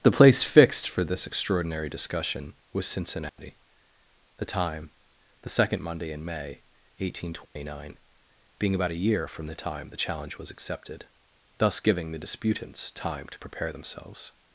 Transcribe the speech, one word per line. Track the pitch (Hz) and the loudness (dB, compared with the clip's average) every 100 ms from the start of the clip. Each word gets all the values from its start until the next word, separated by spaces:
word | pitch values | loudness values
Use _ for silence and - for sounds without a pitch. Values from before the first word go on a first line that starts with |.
The | 123 | 4
place | - 139 123 | 10 10 10
fixed | - 156 139 - - | 8 10 10 6 0
for | - | -4
this | 85 87 - | -2 -2 -2
extraordinary | - - 92 82 80 78 | -4 -2 0 0 -4 -2
discussion | - - 85 - - 71 - _ | 0 2 0 -4 -6 -10 -16 _
was | 98 - | -2 0
Cincinnati; | - 87 - 76 - 76 - _ _ _ _ _ _ _ - | 0 -2 -4 -6 -12 -20 -20 _ _ _ _ _ _ _ -8
the | |
time, | - 101 87 78 80 _ _ _ _ _ | -6 -2 -4 -4 -12 _ _ _ _ _
the | - | 0
second | - 104 95 | 2 2 -2
Monday | 82 82 82 | -6 -8 -8
in | 78 | -8
May, | 82 80 71 64 _ _ _ - | -8 -8 -10 -12 _ _ _ -8
eighteen | 95 - 85 | -8 -6 -10
twenty | 82 - 90 76 | -10 -12 -12 -10
nine, | 73 73 - _ _ _ _ _ _ | -10 -14 -18 _ _ _ _ _ _
being | 101 | 0
about | 95 90 | 0 -2
a | 82 | 0
year | 101 98 78 | 0 0 -4
from | - | -10
the | 78 | -10
time | 78 85 73 73 | -8 -8 -8 -10
the | 73 | -8
challenge | - 80 76 - | -6 -6 -8 -10
was | 78 | -12
accepted; | - - 90 - 78 - _ _ _ _ _ | -10 -8 -8 -10 -14 -16 _ _ _ _ _
thus | 110 - | 2 4
giving | 110 90 82 | 2 2 -2
the | 80 | -6
disputants | - - 110 107 - - - | -6 -2 -2 -2 -6 -6 -6
time | - 85 73 69 | -6 -6 -6 -10
to | - | -16
prepare | - - 82 | -14 -8 -8
themselves. | 69 - - - 104 - _ _ | -6 -8 -8 -12 -16 -16 _ _